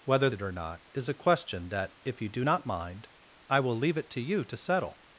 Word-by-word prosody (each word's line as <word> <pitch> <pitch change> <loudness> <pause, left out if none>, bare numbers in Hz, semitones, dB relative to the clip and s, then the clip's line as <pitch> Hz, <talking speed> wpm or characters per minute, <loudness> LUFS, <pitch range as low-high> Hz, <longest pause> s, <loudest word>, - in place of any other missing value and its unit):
Whether 135 0 +5
it 100 - -6
or 100 -1 -4
not 85 -1 -8
is 135 0 -2
a 145 - 0
question 100 - +2
that, 100 -1 -3
if 130 -3 -5
you 110 - -3
do 125 +5 -2
not 155 0 +3
mind, 90 0 -6 0.4
I 135 - +6
will 125 -4 +2
leave 160 +7 +2
it 155 - -3
to 125 - -3
you 195 - 0
to - - -9
settle. 180 0 0
125 Hz, 245 wpm, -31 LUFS, 100-145 Hz, 0.4 s, I